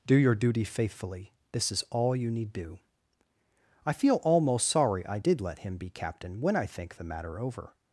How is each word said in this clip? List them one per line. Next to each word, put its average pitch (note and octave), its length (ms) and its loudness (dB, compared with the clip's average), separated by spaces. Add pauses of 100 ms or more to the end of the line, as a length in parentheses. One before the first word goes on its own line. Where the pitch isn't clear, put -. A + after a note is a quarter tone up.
Do C3 100 6
your C3 200 6
duty, A#2 280 0
faithfully; G2+ 680 -6 (180)
this - 200 -4
is - 180 -4
all B2 260 0
you A#2+ 160 -2
need A2+ 220 -4
do."" E2 260 -10 (1040)
I D3+ 80 0
feel C4+ 240 4
almost D#3 500 4
sorry A2 380 4
I G#2 140 -4
did D3+ 240 2
let F2 200 -6
him F#2 160 -8
be F#2 140 -10
captain, F2+ 500 -10
when G3 160 0
I A#2 100 -2
think - 300 -12
the - 80 -12
matter E2 340 -8
over." A#2+ 360 -8 (180)